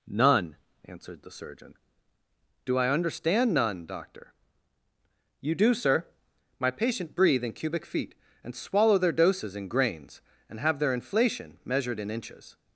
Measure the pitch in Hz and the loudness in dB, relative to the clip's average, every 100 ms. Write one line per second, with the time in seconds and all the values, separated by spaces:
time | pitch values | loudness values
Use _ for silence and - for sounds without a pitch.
0 | - 104 131 120 85 73 _ _ - 90 | -6 2 4 4 0 -12 _ _ -16 -14
1 | - 80 - - 78 71 67 - _ _ | -14 -14 -16 -14 -14 -14 -20 -20 _ _
2 | _ _ _ _ _ _ - 127 123 147 | _ _ _ _ _ _ -2 0 2 2
3 | 170 - 156 208 254 156 113 92 82 90 | 0 -2 0 2 2 2 2 -2 -8 -10
4 | - - - _ _ _ _ _ _ _ | -10 -18 -20 _ _ _ _ _ _ _
5 | _ _ _ _ 143 160 226 240 139 143 | _ _ _ _ -6 2 2 4 2 0
6 | - _ _ _ _ _ 127 127 254 - | -2 _ _ _ _ _ -4 0 -2 -2
7 | 160 - 180 127 117 - 160 165 - 165 | -6 2 4 4 0 -4 -4 -4 -4 -6
8 | 113 _ _ _ - - - 202 220 196 | -6 _ _ _ -12 -12 -2 2 4 4
9 | 175 156 170 190 101 98 95 123 127 82 | 2 4 4 2 -6 -6 -2 0 0 -2
10 | 69 - _ _ _ 110 147 143 143 127 | -14 -20 _ _ _ -4 -2 0 0 0
11 | - 208 247 - 78 80 - 131 123 104 | 0 0 0 -2 -12 -14 -2 -2 -2 -4
12 | 104 113 - 90 - _ _ | -4 -6 -10 -18 -20 _ _